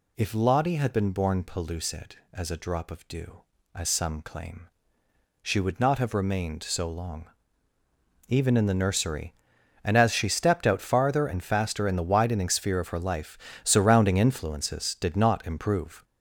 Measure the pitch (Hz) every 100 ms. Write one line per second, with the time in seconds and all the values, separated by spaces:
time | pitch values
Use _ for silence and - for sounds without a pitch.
0 | _ - 107 110 117 135 160 160 135 110
1 | 101 95 95 92 90 95 82 82 - 82
2 | - - _ - 85 82 - 85 - 82
3 | _ 85 82 - _ _ _ - 85 -
4 | 82 78 - 82 85 85 87 _ _ _
5 | _ _ _ _ - 104 95 92 127 139
6 | 120 107 98 95 85 78 - - 85 82
7 | 87 78 80 _ _ _ _ _ _ _
8 | _ _ - 127 131 120 104 92 95 -
9 | 85 76 76 _ _ _ _ _ - 113
10 | 117 - 104 - 170 170 113 98 - 123
11 | 139 143 147 90 - 107 107 - 101 90
12 | 85 101 113 110 90 - 101 92 85 85
13 | 92 82 - - - - - 107 98 113
14 | 101 92 120 127 80 76 - 76 - -
15 | 90 90 113 101 - 78 - 98 76 -
16 | _ _